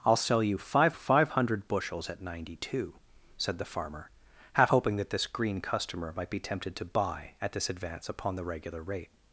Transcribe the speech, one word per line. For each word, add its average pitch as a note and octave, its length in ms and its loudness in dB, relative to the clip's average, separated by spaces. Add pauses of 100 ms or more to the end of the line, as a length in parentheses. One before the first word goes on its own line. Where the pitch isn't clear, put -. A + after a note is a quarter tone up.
"I'll A2+ 120 8
sell A#2 260 2
you G#2 160 2
five D3+ 380 2
five C#3+ 400 4
hundred A2+ 360 0
bushels F2+ 440 -4
at F2 100 -10
ninety E2+ 360 -8
two," G#2+ 400 -4 (420)
said F2+ 200 -2
the F#2+ 60 -4
farmer, D2+ 460 -6 (420)
half C3 200 8
hoping A#2 260 4
that G2+ 140 -2
this - 160 0
green G#2 340 -2
customer - 560 -4
might F2+ 140 -4
be G2+ 100 -2
tempted F#2+ 360 -6
to - 80 -6
buy F2 560 -2
at G2+ 120 -4
this - 180 -4
advance F2 400 -8
upon F#2+ 260 -4
the F#2 80 -6
regular E2 380 -6
rate. F2 280 -8 (220)